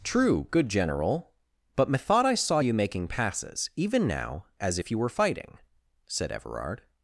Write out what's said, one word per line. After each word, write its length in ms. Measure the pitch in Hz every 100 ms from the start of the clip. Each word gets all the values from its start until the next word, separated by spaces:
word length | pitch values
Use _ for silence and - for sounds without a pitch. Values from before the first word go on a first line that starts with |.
"True, 440 | - 247 254 92 71
good 180 | 165 131
General; 640 | 98 85 71 80 156 - _ _ _ _
but 140 | - 135
methought 360 | 135 - 220
I 100 | 262
saw 240 | 240 - 156
you 160 | 127
making 360 | 113 101 92 87
passes, 600 | - 110 - - - -
even 320 | - 202 254 156
now, 380 | 76 117 - - _
as 200 | 98 87
if 140 | -
you 80 | 110
were 100 | 117
fighting," 520 | - 208 - - - _ _ _ _ _
said 260 | - 78
Everard. 500 | 57 57 57 65 113 _ _